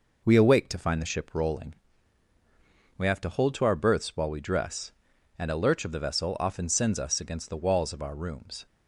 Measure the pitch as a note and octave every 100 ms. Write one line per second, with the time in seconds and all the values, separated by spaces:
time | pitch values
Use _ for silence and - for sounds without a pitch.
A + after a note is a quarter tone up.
0 | _ _ - A2+ A2 C3 - F2+ E2+ E2
1 | D#2+ D#2+ - D#2+ D#2+ D2+ D2+ - _ _
2 | _ _ _ _ _ _ _ _ _ -
3 | F#2+ F#2+ F2 - C3+ C3+ A#2+ F2 G#2+ F#2
4 | - - D#2 D2+ D2+ F2+ - - - _
5 | _ _ _ - E2 D#2 A2 D#3+ F2 D#2
6 | C#2+ - E2+ F#2 F#2 - E2+ - A#2 F#2+
7 | C2+ - D#2 E2 - D#2+ F2 F#2 D#2+ D2
8 | D2 D2 F2 C#2+ - - - _